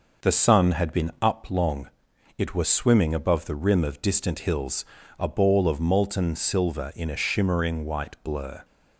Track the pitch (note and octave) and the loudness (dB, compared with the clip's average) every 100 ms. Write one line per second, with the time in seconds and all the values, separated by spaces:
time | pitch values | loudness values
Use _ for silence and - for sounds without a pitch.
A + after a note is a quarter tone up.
0 | _ _ - - - G#2 F2+ D#2+ E2 F2 | _ _ 0 2 4 6 6 2 0 -2
1 | D#2+ - A2 - - F#2 E2+ C#2 C2 _ | -4 0 -2 -2 -4 -2 0 -2 -10 _
2 | _ _ _ - G2 F2+ D#2+ - B2 A#2 | _ _ _ -6 -4 -2 -2 0 4 4
3 | D#2+ D#2+ D2+ E2 - D2 F#2+ F#2+ D2+ C2+ | 4 0 0 0 -2 -4 2 2 0 -2
4 | G2+ - F#2 D#2+ - D2+ C2+ - - - | -4 -2 -4 -4 -2 -4 -4 -8 -10 -20
5 | - - F2 F2+ G2 G2 F2 D2+ E2+ F#2+ | -20 -6 -6 2 4 4 2 0 2 2
6 | G2+ G2+ F2 D#2 - F#2+ F2+ D2 C#2 - | 0 0 -2 -2 -2 0 0 -2 -8 -8
7 | D#2+ D2 - - F#2+ F2 E2+ D#2+ D2+ D2+ | -6 -4 -4 0 0 2 0 -2 -4 -6
8 | D2+ - D#2 D2 C2+ C2+ - _ _ | -6 -10 -8 -6 -8 -14 -20 _ _